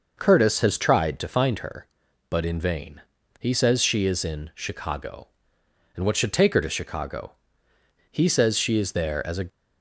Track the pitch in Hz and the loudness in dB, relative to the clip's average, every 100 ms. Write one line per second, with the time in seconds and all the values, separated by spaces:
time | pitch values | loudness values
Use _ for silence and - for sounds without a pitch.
0 | _ _ - 180 107 - 107 - - 123 | _ _ 4 6 6 4 0 2 2 4
1 | 80 69 - 127 131 107 - - - _ | 2 -4 -4 0 0 -2 -8 -12 -18 _
2 | _ _ _ 85 82 82 87 80 65 71 | _ _ _ -2 -2 -2 -2 -4 -8 -18
3 | _ _ _ _ 120 123 120 123 - 110 | _ _ _ _ -4 2 2 2 0 2
4 | 95 90 85 76 78 - - - 80 71 | 0 0 -4 -6 -10 -10 -10 -8 -6 -6
5 | - - - _ _ _ _ _ _ - | -8 -14 -20 _ _ _ _ _ _ -2
6 | 95 107 107 - 202 - 76 - - 80 | -2 0 -2 2 2 2 -2 -8 -8 -8
7 | 69 - 50 _ _ _ _ _ _ _ | -8 -10 -12 _ _ _ _ _ _ _
8 | _ - 170 - 117 110 - 110 98 92 | _ 0 2 4 2 2 0 0 0 -2
9 | 78 76 - 87 87 _ _ _ | -2 -2 -4 -6 -6 _ _ _